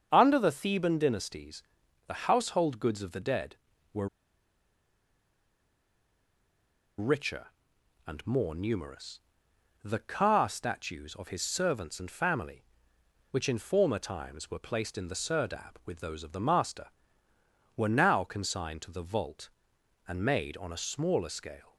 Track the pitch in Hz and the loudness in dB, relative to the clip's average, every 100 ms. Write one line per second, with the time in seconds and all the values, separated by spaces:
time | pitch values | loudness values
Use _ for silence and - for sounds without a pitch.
0 | _ 170 269 285 190 - 202 196 170 160 | _ 10 10 8 4 2 0 2 2 4
1 | 147 117 - 78 73 - _ _ _ _ | 4 2 -4 -10 -14 -16 _ _ _ _
2 | - - - 240 233 185 165 117 123 101 | -10 -4 4 4 4 2 2 2 0 0
3 | 98 95 110 120 71 - _ _ _ 104 | -6 -6 -2 -2 -4 -14 _ _ _ -4
4 | 101 _ _ _ _ _ _ _ _ _ | -4 _ _ _ _ _ _ _ _ _
5 | _ _ _ _ _ _ _ _ _ _ | _ _ _ _ _ _ _ _ _ _
6 | _ _ _ _ _ _ _ _ _ - | _ _ _ _ _ _ _ _ _ -4
7 | 107 147 - 64 - _ _ _ _ _ | 0 2 0 -6 -12 _ _ _ _ _
8 | - 73 - 131 90 78 104 107 71 65 | -12 -8 0 0 0 -2 -2 -2 -4 -12
9 | - - _ _ _ _ _ _ 104 107 | -16 -18 _ _ _ _ _ _ -6 -6
10 | - - 202 208 120 - 120 - - 78 | -6 0 4 4 2 -2 -4 -4 -8 -10
11 | 73 - 95 90 - - 185 123 80 - | -12 -12 -8 -6 -4 0 0 0 -4 -8
12 | 92 - 180 147 73 67 _ _ _ _ | -10 -2 0 0 -4 -12 _ _ _ _
13 | _ _ _ 135 - 117 - 190 185 104 | _ _ _ -2 0 -2 2 4 4 2
14 | - 90 65 73 - 85 - 113 110 - | -2 -8 -8 -12 -10 -10 -4 -4 -2 -6
15 | 90 90 - 160 113 71 - - - 87 | -6 -6 -2 -2 -2 -6 -12 -16 -12 -8
16 | 85 78 80 95 127 170 - - - _ | -6 -8 -8 -4 2 2 2 -6 -16 _
17 | _ _ _ _ _ _ _ - 104 117 | _ _ _ _ _ _ _ 0 2 6
18 | 190 117 92 101 95 98 80 78 - 87 | 6 4 0 -6 -4 -4 -4 -8 -8 -10
19 | 85 107 76 78 - _ _ _ _ _ | -2 -2 -2 -10 -20 _ _ _ _ _
20 | - 90 110 135 73 - 90 85 - - | -8 -2 0 0 -2 -8 -10 -8 -8 -4
21 | 165 156 82 - 85 73 - | 0 0 -2 -8 -12 -14 -18